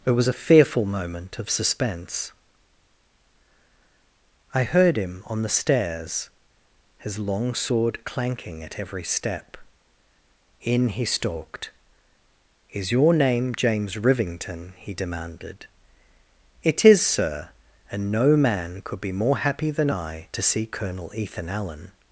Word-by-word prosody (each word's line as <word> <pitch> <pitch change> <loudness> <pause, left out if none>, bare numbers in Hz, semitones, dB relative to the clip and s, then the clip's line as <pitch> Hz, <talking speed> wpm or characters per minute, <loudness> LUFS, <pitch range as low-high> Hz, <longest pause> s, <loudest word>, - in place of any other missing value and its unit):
It 130 - +2
was 125 +1 +3
a 125 - +2
fearful 145 -9 +6
moment 90 -2 -7
of - - -7
suspense. 85 +2 -1 2.2
I 130 -1 +2
heard 175 +5 +4
him 95 -1 -5
on 110 -1 -4
the 110 - -2
stairs, 95 - 0 0.7
his 105 -1 -8
long 105 +4 -3
sword 115 -2 -1
clanking 125 -10 -6
at 80 - -12
every - - -7
step. - - -3 1.0
In 120 +1 +1
he 100 - -4
stalked."' - - -4 1.0
Is 100 0 -5
your 145 +7 +6
name 130 -5 +2
James 105 -4 0
Rivington.' 90 -7 -1
he 100 +2 -11
demanded."' 85 -3 -9 1.0
It 160 +7 +2
is, 215 -4 +11
sir, - - 0 0.4
and 100 0 -4
no 135 +8 +5
man 100 - 0
could 95 - -9
be 100 -2 -5
more 115 +9 +1
happy 150 +2 -1
than 150 -1 +1
I 80 - -6
to - - -5
see 110 0 +3
Colonel 90 -6 -7
Ethan 100 -6 -6
Allen.' 95 -6 -7
110 Hz, 130 wpm, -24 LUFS, 90-125 Hz, 2.2 s, is